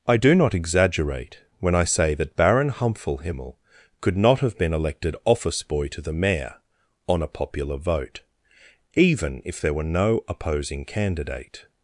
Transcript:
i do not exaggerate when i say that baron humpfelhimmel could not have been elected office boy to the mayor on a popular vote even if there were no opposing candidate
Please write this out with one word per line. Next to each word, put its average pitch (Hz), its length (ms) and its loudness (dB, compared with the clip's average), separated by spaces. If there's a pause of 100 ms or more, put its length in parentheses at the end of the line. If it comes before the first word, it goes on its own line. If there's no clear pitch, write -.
i 120 100 4
do 131 180 6
not 156 200 4
exaggerate 82 840 0 (200)
when 87 160 2
i 87 80 4
say 80 320 2
that 73 200 -6
baron 120 340 4
humpfelhimmel 71 880 -6 (460)
could 95 140 0
not 117 240 4
have 123 180 -2
been 82 160 0
elected 78 420 -2 (100)
office - 360 0
boy 73 280 -4
to - 120 -12
the 78 120 -8
mayor 85 420 -2 (520)
on 87 140 2
a 76 60 -4
popular 71 500 -6
vote 78 440 -4 (760)
even 120 480 0
if - 160 -12
there 78 140 0
were 76 100 -4
no 95 440 0
opposing 71 580 -6
candidate 78 800 -6 (180)